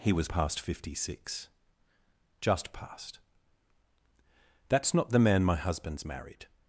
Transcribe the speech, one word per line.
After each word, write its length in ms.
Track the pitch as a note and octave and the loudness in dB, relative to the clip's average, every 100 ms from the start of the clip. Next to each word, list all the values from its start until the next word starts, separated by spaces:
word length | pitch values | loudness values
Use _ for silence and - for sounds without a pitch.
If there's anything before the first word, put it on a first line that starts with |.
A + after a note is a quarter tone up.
"He 100 | A2 | 2
was 160 | E2+ E2 | 0 0
past 340 | F2 D#2 - | -2 -2 -4
fifty 340 | - E2+ - | -8 -8 -10
six 540 | - - D2 - - - _ _ _ _ _ _ _ _ _ | -10 -10 -10 -12 -12 -14 _ _ _ _ _ _ _ _ _
just 320 | A2+ F#2+ - | 0 0 -2
past." 480 | - - - - - _ _ _ _ _ _ _ _ _ _ _ _ _ _ _ | -16 -16 -16 -18 -20 _ _ _ _ _ _ _ _ _ _ _ _ _ _ _
"That's 240 | C3 - | 0 2
not 160 | E3+ - | 2 4
the 100 | A#2+ | 6
man 240 | A2+ F#2+ | 6 6
my 140 | F#2 E2+ | 4 2
husbands 480 | F#2 E2 D#2 D2+ | -2 -4 -6 -8
married." 440 | D#2 C2+ - - - _ | -8 -10 -12 -18 -20 _